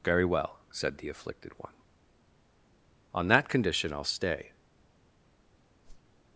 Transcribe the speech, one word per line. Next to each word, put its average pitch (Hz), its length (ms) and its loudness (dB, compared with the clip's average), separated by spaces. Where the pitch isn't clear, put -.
'Very 90 220 4
well,' 80 360 0
said 71 260 -4
the 76 120 -10
afflicted - 480 -12
one. - 160 -16
'On 87 140 -2
that 123 220 6
condition 90 440 0
I'll 71 100 -6
stay.' - 500 -4